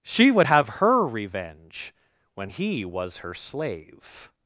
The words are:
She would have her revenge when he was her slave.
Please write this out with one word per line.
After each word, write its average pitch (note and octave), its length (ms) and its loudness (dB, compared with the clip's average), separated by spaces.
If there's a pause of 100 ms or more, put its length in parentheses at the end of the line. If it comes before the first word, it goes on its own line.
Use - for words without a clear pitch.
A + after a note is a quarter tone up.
She B3+ 280 4
would F#3+ 160 4
have C#3+ 340 4
her A3+ 260 4
revenge F#2 880 -10 (400)
when G2 160 -8
he A2+ 380 -4
was F2+ 340 -8
her F2 140 -12
slave. - 960 -12 (160)